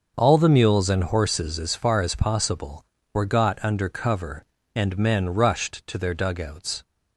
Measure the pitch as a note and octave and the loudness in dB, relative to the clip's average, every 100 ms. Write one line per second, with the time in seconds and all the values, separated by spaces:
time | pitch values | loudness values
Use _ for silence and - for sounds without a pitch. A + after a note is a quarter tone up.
0 | _ - A#2+ D#3 E3 C#3 A2+ G#2 F#2+ F#2+ | _ 0 4 6 6 6 6 4 2 0
1 | E2+ A2+ G#2 - D#2+ D#2+ E2 - A#2+ A2 | 2 0 0 -2 -4 -6 -6 -4 0 0
2 | F2+ - A2 A2 - F2+ D2 C#2+ _ _ | -2 -2 -2 -2 -2 -6 -8 -14 _ _
3 | _ G#2 G2+ A#2 A2 F#2+ A2 G#2 F#2+ - | _ -6 -2 0 0 -2 -4 -2 -4 -4
4 | A#2+ G2+ D#2+ C#2+ _ _ _ A#2+ G2+ F2+ | -4 -4 -6 -12 _ _ _ -4 -2 0
5 | A2 G#2+ F#2 F#2 A#2 F#2 - - - F#2+ | 0 0 0 0 0 0 -8 -12 -12 -6
6 | F#2 E2+ F#2+ F2+ D#2 D#2 - - _ _ | -4 -2 -4 -4 -10 -12 -12 -12 _ _
7 | _ | _